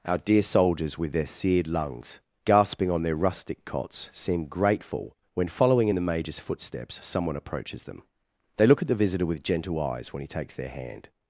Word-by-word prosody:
Our 90 0 0
dear 105 +3 +4
soldiers 90 -6 +2
with 80 -2 -3
their 80 -3 -1
seared 90 +1 +1
lungs, 75 -7 -5 0.2
gasping 100 -2 +5
on 85 -2 0
their 80 -1 0
"rustic" 90 +3 -3
cots, - - -6
seem 85 -3 -2
grateful 100 +7 -1 0.2
when, 90 -1 -1
following 125 +2 +4
in 105 - +3
the 90 - -1
major's 85 -2 -2
footsteps, - - -6
someone 85 -5 -1
approaches - - -7
them, - - -15 0.6
they 105 - +7
look 140 +4 +7
at - - -2
the 125 - +3
visitor 95 -5 +1
with 80 -4 -3
gentle 85 +1 -1
eyes - - -4
when 70 - -8
he 70 - -9
takes - - -7
their - - -7
hand. 60 - -12
90 Hz, 190 wpm, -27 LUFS, 80-100 Hz, 0.6 s, they